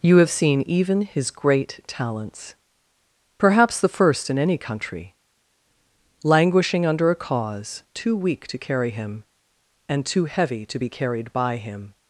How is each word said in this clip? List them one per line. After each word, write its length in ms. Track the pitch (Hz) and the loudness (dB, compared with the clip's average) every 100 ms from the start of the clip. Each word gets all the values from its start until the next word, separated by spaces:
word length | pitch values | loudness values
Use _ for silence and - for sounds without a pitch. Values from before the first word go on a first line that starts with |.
You 140 | 170 180 | 8 8
have 120 | 170 | 6
seen 340 | - 156 139 | 2 2 2
even 400 | - 175 185 196 | 0 -2 0 0
his 280 | 202 - 127 | -2 -4 -6
great 480 | - 143 139 - - - | -2 2 2 0 -12 -14
talents, 680 | - 120 110 107 - - - _ _ _ _ _ _ _ _ | -8 -6 -6 -10 -14 -20 -20 _ _ _ _ _ _ _ _
perhaps 420 | 196 208 233 - | 4 6 4 2
the 80 | 190 | -2
first 420 | - 185 135 - | 4 2 2 -2
in 80 | 135 | -2
any 200 | 151 165 | 0 -2
country, 580 | - 110 - 87 92 _ _ _ _ _ _ _ _ _ _ _ | -4 -8 -8 -10 -14 _ _ _ _ _ _ _ _ _ _ _
languishing 640 | 151 156 175 180 170 180 170 | 2 4 6 4 2 0 0
under 240 | 160 165 | 2 0
a 60 | 170 | 0
cause 680 | - 127 110 104 113 - _ | -2 -2 -2 -8 -12 -16 _
too 220 | - 226 220 | -6 -4 -2
weak 320 | 185 143 - | -2 -4 -8
to 120 | 131 | -14
carry 340 | - 135 120 | -4 -2 -2
him, 340 | 107 107 110 - _ _ _ _ _ - | -4 -8 -10 -16 _ _ _ _ _ -4
and 160 | 143 135 | -4 0
too 200 | 185 160 | -2 -2
heavy 400 | - 160 117 104 | -2 -2 -4 -8
to 140 | 127 | -6
be 120 | 120 | -6
carried 420 | - 127 120 117 | -4 -4 -2 -4
by 240 | 127 123 120 | -2 -2 -4
him. 400 | 107 101 101 _ | -8 -12 -14 _